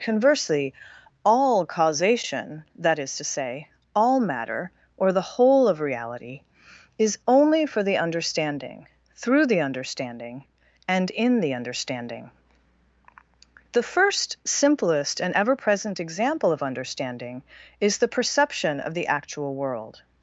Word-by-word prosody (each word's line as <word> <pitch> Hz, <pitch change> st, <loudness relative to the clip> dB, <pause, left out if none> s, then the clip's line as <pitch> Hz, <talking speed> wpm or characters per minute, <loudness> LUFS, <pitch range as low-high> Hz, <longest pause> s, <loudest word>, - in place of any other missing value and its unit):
Conversely 215 Hz, -, +2 dB, 0.5 s
all 230 Hz, -1 st, +4 dB
causation, 160 Hz, 0 st, 0 dB
that 165 Hz, -2 st, +1 dB
is 135 Hz, -2 st, -6 dB
to -, -, -8 dB
say, 145 Hz, 0 st, -5 dB, 0.3 s
all 245 Hz, +5 st, +4 dB
matter, 180 Hz, -, -4 dB, 0.3 s
or 190 Hz, 0 st, +3 dB
the 190 Hz, 0 st, +1 dB
whole 255 Hz, +6 st, +5 dB
of 175 Hz, -5 st, +1 dB
reality, 125 Hz, -2 st, -7 dB, 0.6 s
is 220 Hz, -2 st, +1 dB
only 300 Hz, +5 st, +5 dB
for 220 Hz, -6 st, -2 dB
the 195 Hz, -1 st, +1 dB
understanding, 160 Hz, -5 st, -3 dB, 0.3 s
through 275 Hz, +6 st, +3 dB
the 220 Hz, -, +2 dB
understanding, 130 Hz, -3 st, -6 dB, 0.4 s
and 185 Hz, +1 st, +1 dB
in 240 Hz, +2 st, +2 dB
the 150 Hz, -10 st, -1 dB
understanding. 120 Hz, -1 st, -7 dB, 1.4 s
The 240 Hz, -, +3 dB
first, 385 Hz, +10 st, +2 dB
simplest, 170 Hz, -, +2 dB
and 180 Hz, 0 st, -2 dB
ever 260 Hz, +7 st, +3 dB
present 210 Hz, -5 st, -1 dB
example 210 Hz, -, -1 dB
of 150 Hz, -, -5 dB
understanding 125 Hz, -1 st, -7 dB, 0.4 s
is 205 Hz, 0 st, +2 dB
the 240 Hz, -1 st, 0 dB
perception 250 Hz, -, +1 dB
of 150 Hz, -, -7 dB
the 170 Hz, -3 st, -4 dB
actual 145 Hz, -1 st, -3 dB
world. 130 Hz, -, -7 dB
170 Hz, 125 wpm, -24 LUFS, -, 1.4 s, whole